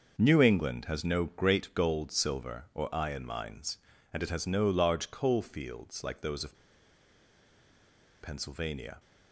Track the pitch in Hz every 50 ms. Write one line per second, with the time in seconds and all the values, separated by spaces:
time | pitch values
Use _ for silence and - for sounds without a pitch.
0 | _ _ _ - 104 139 160 156 135 117 104 87 78 67 60 60 - - 80 73
1 | - 85 87 87 87 80 - - 92 95 98 95 - - _ - 85 82 80 78
2 | 78 71 - - - 76 69 67 60 62 60 62 64 - _ - 76 - - 80
3 | 78 76 71 67 64 60 58 58 55 55 55 55 - - - _ _ _ - _
4 | _ _ - - 87 - 87 82 - 92 92 101 107 101 92 90 87 85 85 82
5 | - - - - - 131 123 113 95 - - 80 67 62 60 58 - - - -
6 | - 65 62 - - 78 73 71 69 71 _ _ _ _ _ _ _ _ _ _
7 | _ _ _ _ _ _ _ _ _ _ _ _ _ _ _ _ _ _ _ _
8 | _ _ _ _ - - 73 69 - 73 69 82 82 80 73 65 57 58 57 -
9 | _ _ _ _ _ _